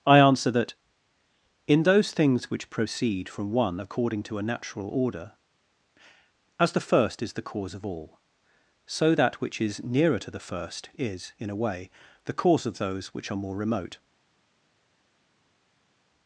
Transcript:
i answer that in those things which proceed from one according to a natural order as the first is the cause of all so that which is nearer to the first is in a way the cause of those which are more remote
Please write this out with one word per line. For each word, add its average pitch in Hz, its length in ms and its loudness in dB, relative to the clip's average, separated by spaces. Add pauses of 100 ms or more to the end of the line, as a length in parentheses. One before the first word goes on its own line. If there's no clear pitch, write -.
i 143 120 10
answer 139 340 8
that 117 220 0 (920)
in 151 160 6
those 202 280 4
things 139 380 2
which - 220 -8
proceed 107 580 -4
from 101 220 -8
one 104 280 0
according 110 440 -4
to 104 160 -8
a 101 40 -4
natural 110 440 -8
order 107 460 -4 (1300)
as 170 120 4
the - 80 -2
first 135 420 2
is 104 120 -6
the - 80 -8
cause 98 320 -8
of 98 120 -12
all 82 340 -10 (680)
so 160 280 2
that 139 260 2
which - 200 -6
is 107 220 -4
nearer 131 360 2
to - 120 -10
the - 80 -12
first - 580 -10
is 101 400 -8
in 110 120 -8
a 104 60 -6
way 98 360 -4 (340)
the 139 80 -6
cause 170 320 2
of 110 140 -6
those 95 300 -4
which - 200 -10
are 104 80 -6
more 98 180 -8
remote 107 440 -4 (2250)